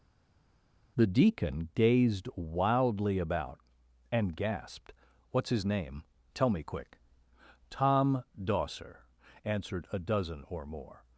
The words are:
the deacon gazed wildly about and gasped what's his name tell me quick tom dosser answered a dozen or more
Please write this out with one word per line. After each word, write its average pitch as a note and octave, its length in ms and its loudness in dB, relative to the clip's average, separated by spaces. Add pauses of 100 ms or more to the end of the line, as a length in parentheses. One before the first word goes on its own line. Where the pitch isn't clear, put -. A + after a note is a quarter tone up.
(960)
the A#2 100 6
deacon F2+ 640 2
gazed A#2 640 4
wildly G2+ 800 0
about E2 420 -2 (500)
and G#2+ 240 0
gasped - 600 -6 (380)
what's - 180 -2
his G#2 160 0
name D#2+ 400 -2 (280)
tell C3 160 2
me E2 140 -2
quick - 360 -12 (720)
tom C3+ 540 2 (160)
dosser - 680 -4 (360)
answered G2+ 480 -4
a G#2 60 -2
dozen E2 460 -2
or D#2+ 220 -8
more D2 380 -12 (140)